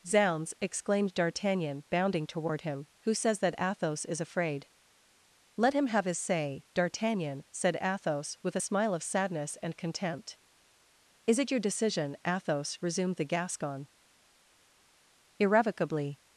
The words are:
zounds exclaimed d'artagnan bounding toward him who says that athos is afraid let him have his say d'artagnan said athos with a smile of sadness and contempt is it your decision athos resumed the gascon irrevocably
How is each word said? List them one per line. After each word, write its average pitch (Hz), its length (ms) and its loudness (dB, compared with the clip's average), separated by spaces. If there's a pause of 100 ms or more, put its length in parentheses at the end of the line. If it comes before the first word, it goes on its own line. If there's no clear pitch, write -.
zounds 175 540 4
exclaimed 202 540 0
d'artagnan 170 760 0
bounding 180 340 2
toward 156 360 -4
him 143 260 -6 (120)
who 220 140 0
says 214 260 0
that 180 200 0
athos 180 460 -2
is 160 140 -4
afraid 160 480 -2 (920)
let 247 160 4
him 277 140 2
have 208 180 2
his 175 120 -2
say 151 460 -2 (100)
d'artagnan 175 760 0
said 175 300 0
athos 170 600 -2
with 180 140 -2
a 185 60 0
smile 202 360 0
of 160 100 -2
sadness 180 580 -2
and 165 160 -6
contempt 165 600 -6 (880)
is 226 120 6
it 269 120 0
your 262 100 2
decision 190 680 0
athos 175 560 -2
resumed 180 340 0
the 160 80 -2
gascon 147 640 -4 (1500)
irrevocably 185 840 2 (160)